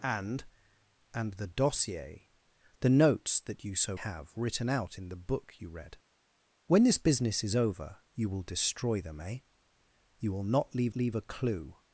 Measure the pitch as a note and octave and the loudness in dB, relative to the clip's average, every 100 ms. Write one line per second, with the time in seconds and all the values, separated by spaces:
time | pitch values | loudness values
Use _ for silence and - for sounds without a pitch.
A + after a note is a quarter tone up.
0 | C3+ A2 G2 C3 - _ _ _ _ _ | -2 -2 -2 -6 -8 _ _ _ _ _
1 | _ A#2 A2 G2 G2 G#2+ C#3 - - F2 | _ -4 -4 -4 -6 2 2 2 -4 -6
2 | C#2 E2+ _ _ _ _ _ _ B2+ C3+ | -10 -16 _ _ _ _ _ _ 6 8
3 | D3+ A#2 - - - G#2+ G#2 F#2+ - F#2 | 8 6 -2 -6 -6 -8 -4 -2 0 -2
4 | A2 E2 C#2+ - A#2+ - A#2+ C3+ F#2 - | -6 -8 -10 -4 -4 -2 -2 -2 -2 -8
5 | F#2 F2+ F2+ C3 - - F2 E2 - - | -10 -10 -4 -4 -4 -14 -12 -12 -14 -18
6 | _ _ _ _ _ _ - F#3 B3 - | _ _ _ _ _ _ 4 6 6 6
7 | E3 B2+ A#2+ - G#2+ A#2 A2+ F2+ C#2+ - | 2 2 0 0 0 2 2 0 -10 -14
8 | _ - G#2+ F#2+ F2+ F2+ - - A#2+ G#2+ | _ -4 -2 -2 -4 -2 -2 -2 -2 -2
9 | E2+ D2+ E2+ B2+ _ _ _ _ _ _ | -4 -10 -10 -10 _ _ _ _ _ _
10 | _ _ G#2+ F#2+ G2 C3 - B2 A#2+ B2 | _ _ -2 0 2 2 2 -2 -2 0
11 | B2 G#2+ - - B2 F#2+ C#2 - _ | -2 -2 -6 -4 -2 -2 -6 -16 _